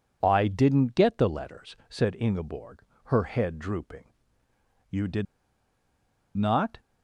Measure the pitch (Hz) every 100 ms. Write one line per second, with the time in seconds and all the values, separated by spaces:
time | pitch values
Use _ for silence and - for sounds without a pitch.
0 | _ _ 95 98 104 95 139 139 127 -
1 | 220 - 107 76 - - - - _ -
2 | 107 90 117 92 76 - - - _ _
3 | - 123 92 - 92 80 87 98 - 78
4 | _ _ _ _ _ _ _ _ _ 95
5 | 101 107 104 _ _ _ _ _ _ _
6 | _ _ _ 101 104 120 226 - _ _